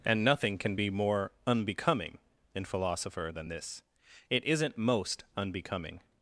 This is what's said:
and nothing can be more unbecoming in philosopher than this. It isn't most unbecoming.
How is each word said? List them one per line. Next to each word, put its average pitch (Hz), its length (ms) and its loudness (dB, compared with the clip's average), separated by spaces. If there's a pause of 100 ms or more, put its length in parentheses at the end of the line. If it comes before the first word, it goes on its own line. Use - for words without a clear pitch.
and 110 180 4
nothing 117 340 4
can 101 180 -2
be 101 160 2
more 101 420 2 (140)
unbecoming 110 720 0 (360)
in 95 100 -4
philosopher 90 720 -2
than 80 160 -8
this. - 340 -10 (480)
It 127 140 2
isn't 156 340 0
most 113 460 0 (120)
unbecoming. 92 640 -6 (220)